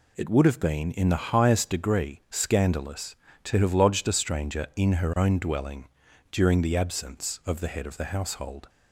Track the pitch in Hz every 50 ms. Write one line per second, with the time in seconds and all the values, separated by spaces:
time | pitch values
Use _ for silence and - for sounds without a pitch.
0 | _ _ _ - - - 104 127 156 160 127 - - 82 76 76 78 85 - -
1 | 95 92 85 82 - - - 117 117 120 117 107 - _ 95 85 87 107 107 98
2 | 76 69 69 - _ _ - - - - 113 101 98 90 80 76 69 71 76 -
3 | - - - _ _ - _ _ _ - - 101 101 92 92 92 95 101 101 -
4 | - 113 104 - - - 82 76 73 73 - 76 73 - _ - 98 98 92 87
5 | 90 82 82 90 95 98 98 90 90 85 76 69 67 71 69 69 64 _ _ _
6 | _ _ _ _ _ _ - 107 95 90 90 90 85 82 82 87 90 90 - -
7 | - 67 67 _ - - - - _ 95 85 82 87 80 - 80 69 71 71 -
8 | - - 98 98 92 - - - 67 65 69 71 - _ _ _ _ _